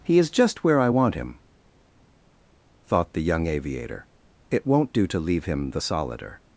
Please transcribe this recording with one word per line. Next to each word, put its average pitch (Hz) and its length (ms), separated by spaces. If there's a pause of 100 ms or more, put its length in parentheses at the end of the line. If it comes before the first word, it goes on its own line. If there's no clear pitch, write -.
"He 170 140
is 165 140
just - 320
where 156 160
I 123 100
want 123 280
him," 62 260 (1500)
thought - 260
the - 80
young 82 260
aviator. 67 640 (420)
"It - 160
won't 139 280
do 101 120
to 90 140
leave 82 240
him 71 280
the 76 100
solider." 58 600 (160)